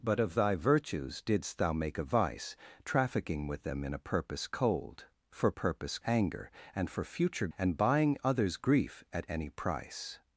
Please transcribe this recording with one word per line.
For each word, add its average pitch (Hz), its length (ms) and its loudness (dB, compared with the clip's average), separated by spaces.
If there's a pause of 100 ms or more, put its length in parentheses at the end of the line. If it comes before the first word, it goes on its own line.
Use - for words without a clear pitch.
But 113 160 2
of 104 140 0
thy 104 220 4
virtues 80 640 0
didst - 380 0
thou 85 140 2
make 78 260 0
a 80 40 -2
vice, 73 520 0 (300)
Trafficking 92 600 0
with 71 160 -4
them 69 220 -4
in 69 100 -4
a 69 60 -6
purpose - 480 -4
cold, - 580 -2 (240)
For - 220 2
purpose - 560 -2
anger, 107 440 2 (240)
and 95 160 -2
for - 140 -4
future - 520 -2
And 92 200 2
buying 143 460 4
others' 117 340 2
grief 127 540 2
at 85 180 -4
any 80 200 -2
price. - 680 -6 (180)